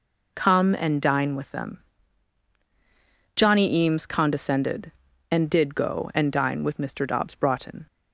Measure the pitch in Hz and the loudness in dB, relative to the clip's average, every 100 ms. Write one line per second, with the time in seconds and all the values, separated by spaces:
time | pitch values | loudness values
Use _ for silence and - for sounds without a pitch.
0 | _ _ _ - 196 185 190 196 160 147 | _ _ _ -2 2 4 4 0 0 0
1 | 143 139 143 139 139 135 110 - _ _ | 0 0 -2 -4 -8 -10 -10 -12 _ _
2 | _ _ _ _ _ _ _ _ _ _ | _ _ _ _ _ _ _ _ _ _
3 | _ _ _ - 214 208 196 165 165 160 | _ _ _ 2 4 6 4 2 2 0
4 | - - 151 143 - 135 131 - - _ | -2 0 0 0 0 0 0 -4 -10 _
5 | _ _ _ 165 156 170 143 143 123 85 | _ _ _ 0 2 2 2 0 -2 -4
6 | - - 147 143 131 139 151 151 139 - | -4 -2 0 0 -2 -2 -4 -4 -8 -4
7 | 135 123 - - 143 123 - - 156 _ | -4 -2 -4 -2 -2 -2 -6 -14 -20 _
8 | _ | _